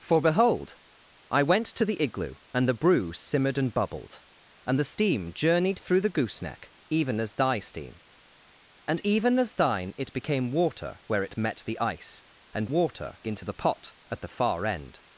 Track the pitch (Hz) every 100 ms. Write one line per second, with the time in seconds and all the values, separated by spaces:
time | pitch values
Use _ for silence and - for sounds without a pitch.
0 | - 160 156 160 233 107 71 - - -
1 | - - - 135 143 196 233 - 202 208
2 | 143 104 73 67 - 127 127 120 165 160
3 | 87 - - 143 135 135 131 117 98 78
4 | - - - - - - - 135 147 -
5 | 214 120 87 - 156 175 185 185 - 180
6 | 196 165 117 - 85 - - - - 156
7 | 131 110 110 - 131 117 - 82 67 -
8 | - - - - - - - - - 165
9 | 208 214 240 247 240 - 147 101 92 -
10 | 135 135 - 139 123 143 170 - - -
11 | - 107 98 - 110 - - 113 113 82
12 | - - - - - 104 107 156 165 -
13 | - - 113 107 98 - 160 - - -
14 | - - 90 - 120 87 107 87 67 -
15 | -